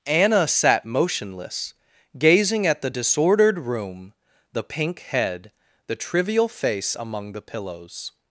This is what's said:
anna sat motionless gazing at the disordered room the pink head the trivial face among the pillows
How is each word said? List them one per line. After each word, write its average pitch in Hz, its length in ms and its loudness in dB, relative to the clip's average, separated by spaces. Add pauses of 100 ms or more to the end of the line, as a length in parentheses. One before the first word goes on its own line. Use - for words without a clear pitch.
anna 180 400 4
sat - 360 4
motionless 113 920 -4 (420)
gazing 190 480 4
at 156 160 0
the 139 80 -2
disordered 180 720 2
room 101 560 -6 (400)
the 113 100 -2
pink 160 380 -6
head 98 500 -4 (380)
the 117 80 -4
trivial 214 500 0
face 110 500 -2
among 107 380 -8
the 104 80 -8
pillows 90 720 -10 (200)